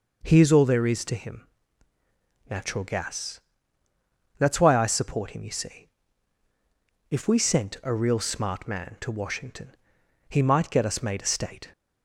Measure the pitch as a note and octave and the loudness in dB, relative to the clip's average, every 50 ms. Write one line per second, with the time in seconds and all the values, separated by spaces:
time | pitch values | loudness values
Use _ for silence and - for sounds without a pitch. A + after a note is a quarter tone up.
0 | _ _ _ _ - - D#3+ D#3+ D#3+ C#3+ D#3 D3 C#3+ B2 B2+ A#2+ A#2 A#2+ A#2 - | _ _ _ _ 2 6 8 8 8 8 8 6 6 6 4 2 2 0 -2 -2
1 | - - A#2+ G#2 - A2 A2+ A2+ - _ _ _ _ _ _ _ _ _ _ _ | -4 -8 -8 -8 -8 -14 -16 -16 -20 _ _ _ _ _ _ _ _ _ _ _
2 | _ _ _ _ _ _ _ _ _ - G#2+ F#2+ - - - G#2+ F#2+ - A2 F#2+ | _ _ _ _ _ _ _ _ _ -10 -10 -8 -8 -6 -6 -6 -6 -4 -4 -6
3 | F2 - - - - - - - _ _ _ _ _ _ _ _ _ _ _ _ | -6 -6 -10 -10 -10 -12 -14 -16 _ _ _ _ _ _ _ _ _ _ _ _
4 | _ _ _ _ _ _ _ _ E3 D3 - - F3 D#3+ C3+ A#2 A2+ A2 - - | _ _ _ _ _ _ _ _ -2 -2 2 4 4 6 6 4 2 0 -2 -4
5 | C3 - - A#2 G2+ - - A2 G#2+ G#2+ - - - - - - _ _ _ _ | -4 -4 -6 -8 -8 -8 -12 -14 -14 -10 -10 -10 -10 -12 -14 -20 _ _ _ _
6 | _ _ _ _ _ _ _ _ _ _ _ _ _ _ _ _ _ _ _ _ | _ _ _ _ _ _ _ _ _ _ _ _ _ _ _ _ _ _ _ _
7 | _ _ - C3+ - - A3 A#3 - - - D3 G2+ G2 - - - C3 A#2+ A2 | _ _ -4 -2 0 2 2 2 2 2 0 0 0 -2 -10 -10 -6 -4 -2 0
8 | A2+ A#2+ A#2+ A2 - - - - A2 G2 F#2 - - - G#2 F2+ F2+ - G#2+ - | 2 2 2 0 0 -6 -4 -4 -4 -4 -4 -6 -6 -8 -8 -8 -8 -12 -14 -10
9 | - - A2 G#2 G2+ G2 - - - B2 - - - - _ _ _ _ _ _ | -10 -8 -6 -6 -6 -6 -8 -10 -10 -14 -16 -16 -18 -18 _ _ _ _ _ _
10 | _ _ _ _ _ _ - D3 C3+ C3+ C3+ D#3 E3+ - - C#3 G#2+ G#2+ - - | _ _ _ _ _ _ -2 0 4 4 4 2 2 2 0 0 0 0 -4 -4
11 | - G#2+ G2 G2 - - - - - - - - - - _ _ _ _ _ _ | -6 -6 -6 -4 -4 -4 -4 -4 -6 -10 -10 -16 -20 -20 _ _ _ _ _ _